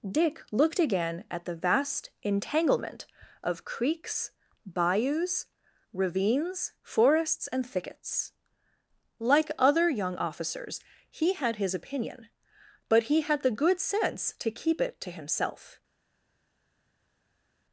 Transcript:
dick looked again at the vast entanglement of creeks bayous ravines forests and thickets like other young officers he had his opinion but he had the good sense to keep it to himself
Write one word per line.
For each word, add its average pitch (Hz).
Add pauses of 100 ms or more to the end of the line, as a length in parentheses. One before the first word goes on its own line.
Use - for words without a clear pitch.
dick 294 (100)
looked 320
again 175
at 170
the 170
vast 185 (140)
entanglement 208 (380)
of 175
creeks - (340)
bayous 220 (480)
ravines 202
forests 311
and 262
thickets - (880)
like 277
other 311
young 196
officers - (300)
he 349
had 233
his 190
opinion - (600)
but 226
he 302
had 294
the 262
good 320
sense -
to -
keep 320
it -
to 180
himself 156 (2000)